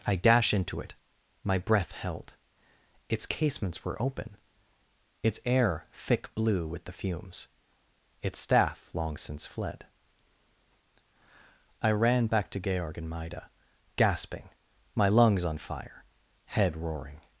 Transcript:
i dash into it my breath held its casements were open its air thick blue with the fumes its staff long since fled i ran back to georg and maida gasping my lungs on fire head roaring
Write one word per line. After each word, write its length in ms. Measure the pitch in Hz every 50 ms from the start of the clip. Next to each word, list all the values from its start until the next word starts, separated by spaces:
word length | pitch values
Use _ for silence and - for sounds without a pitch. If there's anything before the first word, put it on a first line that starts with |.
| -
i 100 | - 101
dash 380 | 90 - 113 117 120 113 - -
into 260 | 98 90 - - 82
it 160 | - - - _ _ _ _ _ _ _ _ _ _
my 140 | 101 95
breath 340 | 92 87 - 110 104 90 -
held 420 | - - - 92 80 - - - - _ _ _ _ _ _ _ _ _ _ _ _ _ _ _
its 160 | - - -
casements 600 | - - - 156 147 - - - 90 82 - -
were 160 | 90 76 -
open 360 | 117 135 131 - - - - - _ _ _ _ _ _ _ _ _ _ _ _ _ _ _ _ -
its 160 | 113 - - -
air 400 | 120 127 131 123 98 80 80 - _
thick 420 | - - - - 127 - - - _
blue 320 | - 110 113 104 90 82
with 180 | 80 78 - _
the 60 | -
fumes 560 | - - - 95 87 - - 87 - - - _ _ _ _ _ _ _ _ _ _ _ _ _ _ _
its 180 | - 95 - -
staff 500 | - - 127 120 98 78 - - - - -
long 240 | 85 80 80 76
since 280 | - - - 76 73 -
fled 400 | - - - 104 85 - - - _ _ _ _ _ _ _ _ _ _ _ _ _ _ _ _ _ _ _ _ _ _ _ _ _ _ _ _ _ - - - - _ _ _ _ _ _
i 100 | - 110
ran 360 | 107 104 113 117 127 127 117
back 220 | 110 113 107 101 -
to 80 | - 101
georg 380 | 92 101 95 90 87 78 80
and 120 | 87 82 80
maida 400 | 82 82 82 82 82 - - - _ _ _ _ _ _ _ _ _
gasping 540 | - 117 104 87 - - - - - - - _ _ _ _ _ _ _ _ _
my 140 | 117 104 95
lungs 360 | 104 117 120 113 101 92 87
on 120 | 82 78
fire 480 | 76 - - 78 67 - - - - - _ _ _ _ _ _ _ _
head 320 | - - 117 101 90 78
roaring 440 | 80 82 82 80 73 69 71 71 - _ _ _ _